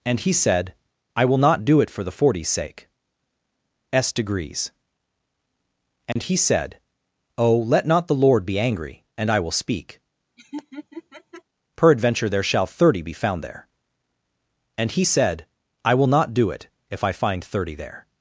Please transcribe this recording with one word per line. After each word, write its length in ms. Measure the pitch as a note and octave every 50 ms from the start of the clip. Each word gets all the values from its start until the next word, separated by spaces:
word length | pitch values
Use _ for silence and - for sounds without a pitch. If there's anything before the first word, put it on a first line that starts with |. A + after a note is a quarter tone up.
| _
And 140 | B2 B2 A2+
He 120 | - F#3+ E3+
said: 400 | - - A#2 F#2 F2+ F#2 F#2 - _ _ _ _ _ _ _ _
'I 100 | A2+ B2+
will 120 | B2+ C3+
not 280 | C3 C#3 D3+ E3 - G#2+
do 140 | C3 D#3 D3
it 120 | A2+ -
for 120 | - - F#2+
the 140 | F2+ -
forty's 320 | - D3 C#3 G#2 E2+ E2 -
sake.' 380 | - - D2+ D2 - - - _ _ _ _ _ _ _ _ _ _ _ _ _ _ _ _ _ _ _ _ _
s 220 | - C3 B2 -
degrees 580 | - - A2+ G2+ G2+ F#2+ D#2+ - - - - - _ _ _ _ _ _ _ _ _ _ _ _ _ _ _ _ _ _ _ _ _ _ _ _ _ _ _
And 160 | - A#2+ A#2+
he 140 | - - F#3
said: 420 | E3+ - - B2 E2+ C#2+ C2+ - _ _ _ _ _ _ _ _ _ _ _ _
'Oh, 200 | - A#2 A#2 A#2
let 280 | A#2 A2+ A2+ C#3 F#3+ G3+
not 220 | C#3+ D#3+ F3 E3+
the 80 | - D3+
Lord 300 | C3+ C3+ C3+ B2+ G#2+ F2+
be 160 | F#2+ F#2+ G2
angry, 420 | A2 B2+ A2+ E2+ D#2 C2+ - _ _ _ _
and 120 | - G#2+ G#2+
I 120 | A2 G#2
will 100 | E2+ E2
speak. 500 | - - - - A#2+ E2 - - - _ _ _ _ _ _ _ _ _ - _ - D4 _ _ C4 C#4+ - _ D4 E4 _ _ C#4 D4+ _ _ - E4 _ _ _ _ _ _ _
Peradventure 540 | - D#3+ E3 D3+ A#2 G#2 A#2+ A#2 - A#2 G#2
there 160 | G2 G2 F#2+
shall 220 | - - A2 F#2+
thirty 360 | - - - E3+ E3+ A2+ F2+
be 100 | D#2 E2+
found 300 | D#2+ - - G#2+ F#2 E2
there.' 240 | D2 B1 - - - _ _ _ _ _ _ _ _ _ _ _ _ _ _ _ _ _ _ _ _ _ _
And 160 | - A#2 A2
He 120 | - F3+ F#3+
said: 440 | - - C#3+ B2+ F#2+ E2+ D#2+ - _ _ _ _ _ _ _ _
'I 120 | A2+ B2
will 120 | B2+ C#3
not 280 | C3 C3+ D3+ D#3+ - A2+
do 160 | B2 A#2 F#2
it, 180 | C#2+ - - _ _ _ _ _
if 120 | G2+ - -
I 100 | G2 F2
find 300 | - - G#2+ F#2+ F2+ -
thirty 300 | - - G2+ F2+ E2 D2+
there.' 340 | C#2+ D2+ A#1+ - - _ _ _ _